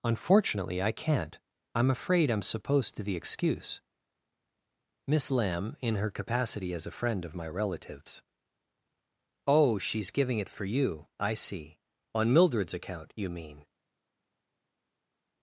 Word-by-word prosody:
"Unfortunately, 115 - +3
I 105 +3 +2
can't. 115 - -2 0.4
I'm 120 +3 +4
afraid 165 +4 +2
I'm 110 -3 +1
supposed 125 +4 +1
to 105 - -6
the 100 -2 -2
excuse. 85 - -1 1.3
Miss 145 -2 +4
Lamb, 105 -3 -1
in 115 -3 -1
her 105 +1 -1
capacity 110 -4 -2
as 85 -1 -4
a - - -7
friend 115 -7 -3
of 80 - -12
my 85 -2 -6
relatives" 95 -1 -4 1.3
"Oh, 140 -7 +6
she's 105 +1 0
giving 130 -5 0
it 100 - -4
for 105 - -9
YOU! 95 - -1
I 105 +2 0
see! 85 -8 -1 0.3
On 110 +1 +2
Mildred's 125 - +5
account 85 -2 -8
you 100 -4 -4
mean?" 75 -4 -11
105 Hz, 130 wpm, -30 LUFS, 90-125 Hz, 1.3 s, Oh